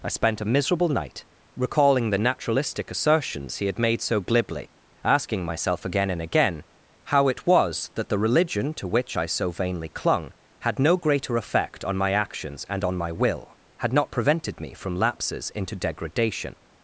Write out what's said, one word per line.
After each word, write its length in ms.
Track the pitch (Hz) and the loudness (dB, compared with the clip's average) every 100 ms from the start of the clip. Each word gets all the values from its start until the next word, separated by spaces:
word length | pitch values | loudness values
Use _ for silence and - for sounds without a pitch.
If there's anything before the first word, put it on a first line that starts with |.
I 60 | 104 | -6
spent 320 | - 117 107 | 0 0 0
a 40 | |
miserable 440 | 104 131 139 165 170 | 2 2 2 2 2
night, 360 | 120 69 - - _ _ | 0 -2 -12 -18 _ _
recalling 540 | - 123 - 143 131 117 | -4 0 4 4 4 2
the 80 | 98 | 2
naturalistic 720 | 117 131 - 117 147 - - | 2 0 0 0 0 -6 -6
assertions 680 | - 151 156 - - 69 - | -2 2 2 0 -8 -8 -2
he 100 | 98 | -2
had 100 | 95 | 0
made 240 | 117 117 | 0 0
so 180 | - 107 | 0 -2
glibly, 520 | 92 117 107 78 - _ _ _ | 4 2 2 -6 -8 _ _ _
asking 420 | 107 139 - 101 | 2 2 2 -2
myself 400 | 85 82 - 90 | -2 -2 -2 -2
again 240 | 95 98 98 | 0 0 0
and 120 | 85 | -2
again 420 | 82 156 120 80 - _ _ _ | 0 2 2 -2 -12 _ _ _
how 220 | - 143 139 | 0 4 4
it 180 | - | 2
was 460 | - 180 95 78 - | 4 4 4 -2 -6
that 140 | - 107 | -6 -2
the 100 | 104 | 2
religion 540 | 110 135 175 101 131 | 4 4 2 -2 -2
to 120 | 156 92 | -4 -2
which 300 | 110 - 95 | -2 0 -4
I 100 | 85 | -2
so 260 | - 92 | -2 -2
vainly 380 | 87 92 90 80 | -2 -2 -2 -6
clung 420 | - 170 113 76 - _ _ | -2 0 0 -2 -14 _ _
had 200 | 117 113 | -4 2
no 160 | 139 180 | 4 4
greater 400 | 156 143 - 117 | 2 0 0 -4
effect 480 | - 113 85 - | 2 0 0 -6
on 140 | - 95 | -4 0
my 140 | 98 | 2
actions 540 | 101 101 - 76 71 - | 2 0 -6 -10 -10 -6
and 140 | 98 | -2
on 120 | 92 92 | -2 -2
my 160 | 82 | -4
will, 440 | 85 120 78 - - _ - | 0 0 0 -10 -20 _ -6
had 160 | 120 | 0
not 180 | 135 139 | 0 0
prevented 480 | - 117 160 - 87 | 0 2 0 -2 -8
me 140 | 76 | -10
from 220 | - 95 90 | -8 -4 0
lapses 540 | 117 - - 71 - | 0 0 -8 -6 -8
into 240 | 104 95 95 | -6 -6 -4
degradation. 800 | 87 80 80 - 117 - 69 - _ _ | -4 -4 -4 0 0 -2 -10 -12 _ _